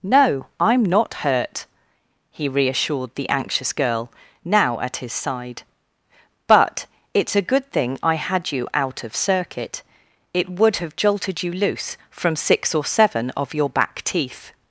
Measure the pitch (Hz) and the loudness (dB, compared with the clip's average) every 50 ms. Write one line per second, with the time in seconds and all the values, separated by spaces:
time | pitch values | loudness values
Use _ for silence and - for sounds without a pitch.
0 | - 190 233 285 277 202 143 135 131 _ _ _ 165 196 247 262 226 180 175 208 | 0 4 4 6 6 4 2 -2 -6 _ _ _ 2 4 4 4 4 4 4 2
1 | 233 - - - - 147 131 123 120 - _ - - _ _ _ _ _ _ _ | 2 2 -6 -4 -2 0 0 0 0 -4 _ -14 -14 _ _ _ _ _ _ _
2 | _ _ _ _ _ _ _ - 151 139 131 139 139 127 131 - - - 151 131 | _ _ _ _ _ _ _ -6 -4 0 2 2 2 2 0 -2 -2 -2 -2 -4
3 | 127 120 _ - 139 - - 139 - - - - - - - - 139 123 117 113 | -4 -6 _ -8 -4 -2 -2 -2 -2 -4 -6 -6 -4 -4 -2 0 0 0 0 -2
4 | 117 - _ - - - _ _ _ 170 196 214 170 127 120 78 78 127 - - | -4 -8 _ -20 -20 -20 _ _ _ 0 2 2 2 2 0 -2 -4 -6 -6 -8
5 | 131 117 - - - 151 131 123 123 123 120 - - _ _ _ _ _ _ _ | -10 -8 -8 -6 -6 -6 -6 -6 -8 -10 -12 -14 -18 _ _ _ _ _ _ _
6 | _ _ _ _ _ _ _ _ _ - 220 185 135 - - - - _ _ _ | _ _ _ _ _ _ _ _ _ 6 8 8 8 4 0 -10 -14 _ _ _
7 | _ _ _ - - - - 202 180 - 254 277 262 _ - 165 127 123 135 - | _ _ _ -2 -2 2 0 0 2 2 0 0 0 _ -2 0 0 0 -2 0
8 | - 165 160 156 - - 185 180 165 - 151 131 123 - - 147 139 131 127 - | 0 0 0 0 -2 -2 -2 -2 -2 -2 -4 -4 -4 -2 -2 -2 -2 -2 -6 -10
9 | - 110 - - - - 190 185 175 _ - 123 117 - - - _ _ _ _ | -12 -8 -6 -4 0 0 0 0 0 _ -6 -8 -8 -8 -10 -14 _ _ _ _
10 | _ _ _ _ _ _ - 180 175 180 180 175 220 220 190 - 180 156 - - | _ _ _ _ _ _ -4 -4 -4 -4 0 2 2 2 2 0 -6 -8 -4 0
11 | - 208 202 196 - 196 180 - - 175 175 185 202 175 113 117 - - - _ | 0 0 0 0 -4 -6 -6 -4 -6 -4 -2 -2 -2 -2 -2 -4 -10 -12 -12 _
12 | - _ _ - - 170 160 - - - 180 - - - - 156 143 - - - | -18 _ _ -2 -2 0 0 0 2 2 2 2 2 -2 -2 -2 -2 0 4 4
13 | 220 208 - 113 117 127 - - 143 - - 151 147 135 - 135 117 - _ - | 4 4 4 -2 -4 -2 -4 -4 -6 -4 -2 -2 -2 0 2 0 0 0 _ -8
14 | - - - 175 139 127 - - - - _ _ _ _ | -8 -4 -2 -2 -2 -4 -8 -16 -20 -20 _ _ _ _